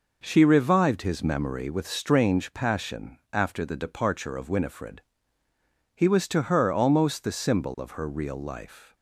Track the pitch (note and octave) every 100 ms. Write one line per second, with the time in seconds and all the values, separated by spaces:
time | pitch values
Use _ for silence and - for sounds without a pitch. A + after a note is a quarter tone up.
0 | _ _ - D#3 D#3 D3+ B2+ F#3 E3+ G#2+
1 | G2 D#2+ D#2+ D2 C#2 B1+ C2+ F2 - -
2 | - C#3+ A2 F2+ - - B2 G2+ - A1+
3 | G#1+ - _ G#2 G2 - D#2 D2 E2 -
4 | A2+ F2 - C2 C2+ G2 D2+ - A#1 G1+
5 | _ _ _ _ _ _ _ _ _ _
6 | F3 G3 - E3+ C3 E3+ G#2+ F2+ B2+ D3+
7 | D#3 - A2 - - G#2 C2+ B1+ C2 -
8 | D#2 C#2+ C#2+ C2+ C#2+ B1 G#1 - - _